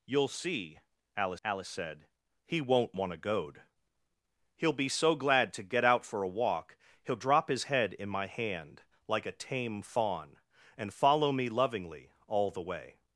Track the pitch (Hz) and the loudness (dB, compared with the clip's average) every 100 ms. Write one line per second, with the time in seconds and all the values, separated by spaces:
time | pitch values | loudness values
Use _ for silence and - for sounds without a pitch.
0 | - 139 135 - 175 156 85 78 _ _ | 0 2 2 -2 -4 -4 -6 -14 _ _
1 | _ - 95 90 110 98 90 - 82 76 | _ -2 -2 -2 -2 -4 -4 -6 -6 -8
2 | _ _ _ _ _ 165 127 127 113 95 | _ _ _ _ _ -4 2 2 2 -2
3 | 95 82 101 107 73 67 _ _ _ _ | -4 -4 -2 -2 -4 -12 _ _ _ _
4 | _ _ _ _ _ _ 165 135 135 - | _ _ _ _ _ _ -2 0 -2 2
5 | 160 156 139 135 107 - 92 120 120 123 | 2 4 4 4 4 -4 -2 4 6 4
6 | - 107 95 95 117 85 - - _ _ | 2 -2 -2 0 0 0 -6 -20 _ _
7 | - 120 131 147 160 127 - 135 104 - | -6 -4 4 2 2 -4 0 0 0 -2
8 | 101 98 98 - 113 87 73 69 _ _ | -6 -4 -6 -4 -4 -4 -10 -20 _ _
9 | - 110 104 - - 135 120 107 - 123 | -4 -2 -2 -10 -6 -4 -4 -6 -4 -2
10 | 107 85 76 - _ _ - - 104 - | 0 -2 -8 -20 _ _ -20 -10 -10 2
11 | 139 151 147 135 123 113 131 110 87 76 | 4 4 2 0 0 0 0 -2 -8 -14
12 | 64 _ _ 104 101 92 85 85 64 _ | -18 _ _ 0 0 -4 -6 -8 -10 _
13 | _ | _